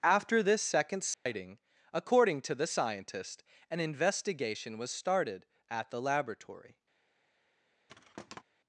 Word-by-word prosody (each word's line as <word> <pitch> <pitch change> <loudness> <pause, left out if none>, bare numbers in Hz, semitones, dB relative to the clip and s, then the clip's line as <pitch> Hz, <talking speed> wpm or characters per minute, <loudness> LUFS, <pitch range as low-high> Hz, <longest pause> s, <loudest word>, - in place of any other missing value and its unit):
After 225 +3 +6
this 210 0 +4
second 150 +6 +1
sighting, 105 - -4 0.3
according 165 - +5
to - - -3
the - - 0
scientist, 105 - -4 0.3
an 165 - -4
investigation 160 - -1
was 120 +1 -6
started 185 - -1 0.2
at 115 -1 -5
the 120 - -6
laboratory. 140 +3 -4
150 Hz, 105 wpm, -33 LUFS, 115-190 Hz, 0.3 s, After